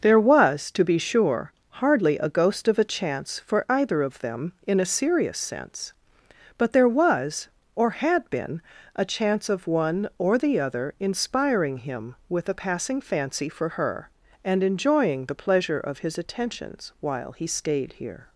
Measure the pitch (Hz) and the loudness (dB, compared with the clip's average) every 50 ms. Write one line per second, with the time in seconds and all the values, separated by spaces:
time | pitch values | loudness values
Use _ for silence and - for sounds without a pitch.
0 | - 214 220 220 208 240 294 294 208 135 147 143 - - _ - 175 175 170 165 | 6 8 6 8 8 8 8 8 8 6 4 -2 -8 -6 _ 0 2 4 2 0
1 | - - - 233 214 156 123 - - - _ _ _ _ - - 247 277 302 233 | 0 0 2 2 4 4 2 0 -4 -8 _ _ _ _ -8 -2 2 2 2 4
2 | 190 151 147 - - 156 - 170 165 190 208 - - 226 208 - 214 - - - | 4 2 2 2 -2 0 2 4 2 2 2 2 0 0 2 2 0 0 -2 -4
3 | 196 156 139 135 147 - - - - - 214 208 - - 254 277 285 226 175 151 | -4 -4 -4 -4 -6 -8 -12 -12 -6 -2 -2 -2 0 0 0 0 0 0 0 0
4 | 143 135 - - - 117 113 117 143 175 _ _ _ - 202 190 185 180 - - | 0 -2 -4 -6 -8 -6 -6 -6 -8 -8 _ _ _ 0 0 2 2 0 -2 -2
5 | 269 302 359 320 196 101 - - - - - 71 62 - _ - - - _ _ | 0 0 0 0 0 -2 -4 -8 -8 -8 -8 -10 -12 -12 _ -14 -14 -14 _ _
6 | _ _ _ _ _ _ _ _ - - _ - 240 226 - 262 254 240 226 277 | _ _ _ _ _ _ _ _ -20 -20 _ -2 -2 2 4 4 4 6 4 4
7 | 339 349 214 131 131 151 156 - - _ _ _ _ _ _ - 226 226 - - | 2 4 2 2 -2 -4 -6 -8 -12 _ _ _ _ _ _ 0 0 0 0 -2
8 | 247 311 359 339 - _ - 123 - - - 165 _ - - - - - _ - | 0 0 0 0 0 _ -4 -4 -4 -4 -8 -10 _ -16 -20 -20 -20 -12 _ -4
9 | 190 185 - - 226 208 208 208 - - 202 180 - 170 165 165 160 160 165 190 | -4 -4 -2 -2 0 0 0 0 0 -4 -4 -4 -2 -2 0 0 0 0 0 -2
10 | 208 - _ _ 175 185 220 254 - 294 269 165 139 131 123 120 127 147 - _ | -4 -6 _ _ 0 2 2 2 2 2 2 0 0 -2 -2 -4 -6 -6 -6 _
11 | 190 196 190 - - - - 262 277 285 254 202 165 139 135 127 113 147 127 117 | -4 -4 -2 -2 -4 -2 0 0 2 2 2 2 0 0 -2 -6 -8 -8 -8 -8
12 | 107 117 123 _ _ _ 180 175 170 - 190 - - 196 180 175 - - 262 269 | -8 -10 -14 _ _ _ -4 -4 -2 -4 -6 -4 -4 -4 -4 -4 -2 -4 -4 -4
13 | - - 196 156 139 135 - - 143 151 - - 160 165 - - 156 120 90 - | -4 -2 -2 -2 -2 -4 -4 -6 -6 -8 -4 -4 -6 -4 -2 -2 -2 -2 -4 -6
14 | - _ _ _ _ _ _ _ - 196 190 190 190 190 196 185 - 277 302 302 | -12 _ _ _ _ _ _ _ -4 0 0 2 2 0 0 0 2 2 4 4
15 | 254 175 139 131 131 - 143 - - 196 190 185 175 - 156 139 - - 139 - | 4 2 0 -2 -4 -8 -10 -6 0 2 2 2 2 0 -4 -4 -4 -6 -8 -6
16 | - 160 156 - 170 - - - 240 233 - - - - - - - - _ _ | -6 -6 -6 -6 -10 -8 -6 -6 -6 -6 -6 -10 -12 -12 -12 -16 -18 -20 _ _
17 | - 147 135 123 131 131 127 - 165 165 - - _ 156 147 139 127 - - - | -6 -4 -4 -4 -6 -10 -10 -8 -8 -6 -6 -4 _ -2 -2 -2 -2 -6 -10 -12
18 | - 113 85 - - _ _ | -12 -12 -12 -14 -18 _ _